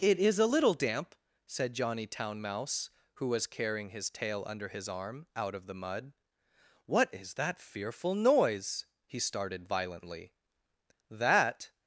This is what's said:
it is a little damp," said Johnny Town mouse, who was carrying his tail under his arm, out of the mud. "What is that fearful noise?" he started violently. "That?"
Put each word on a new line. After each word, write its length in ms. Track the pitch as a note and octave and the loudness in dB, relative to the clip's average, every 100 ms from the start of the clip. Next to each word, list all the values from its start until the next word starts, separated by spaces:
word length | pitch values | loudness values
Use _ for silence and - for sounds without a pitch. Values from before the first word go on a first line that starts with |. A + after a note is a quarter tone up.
it 180 | G3 F3+ | 4 6
is 200 | G#3 G3 | 4 6
a 80 | A3+ | 4
little 280 | D4 C#4 | 6 4
damp," 400 | E3 B2 A#2 F3+ - _ _ _ | 4 0 0 -6 -16 _ _ _
said 280 | - B2+ | -4 -2
Johnny 320 | B2 A#2+ A2+ A2 | 0 0 0 -6
Town 340 | - G#2+ G#2+ | -4 -4 -4
mouse, 500 | G#2+ G2+ C#3+ - - _ _ - | -4 -4 -4 -6 -8 _ _ -4
who 120 | B2+ | 0
was 180 | A#2 - | 0 0
carrying 440 | - A2 G#2+ G#2 | -2 -2 -2 -6
his 200 | G#2+ - | -8 -8
tail 340 | - G#2+ G#2 G2+ | -4 -4 -4 -6
under 220 | G#2+ G2+ | -8 -8
his 180 | G#2+ G2 | -8 -6
arm, 400 | F#2 G2 C3 D#3+ | -6 -6 -10 -10
out 220 | A#2+ G2+ F#2+ | -4 -4 -4
of 100 | F#2 | -10
the 80 | |
mud. 380 | F#2+ F#2 G2 C3+ _ _ _ _ _ _ _ - | -8 -6 -6 -8 _ _ _ _ _ _ _ -2
"What 260 | F3 B3+ | 0 2
is 220 | G2 F#2+ | -2 -10
that 240 | - D#3 F3 | -6 -6 -6
fearful 560 | - G#2 G2+ - F3 | -12 -8 -8 -4 -2
noise?" 720 | G3 A#3 C#4+ C#3+ G2+ F#2+ - - _ _ | 4 6 6 4 2 -6 -10 -12 _ _
he 120 | B2+ | -6
started 500 | - G#2+ G2 F#2 F2+ | -4 -4 -4 -6 -2
violently. 680 | F#2+ F#2 F2 F2 E2+ F2 _ _ _ _ _ _ _ _ | -2 -2 -6 -10 -12 -12 _ _ _ _ _ _ _ _
"That?" 640 | A2 A#2+ G3 A#2+ - - _ | 0 4 6 4 0 -18 _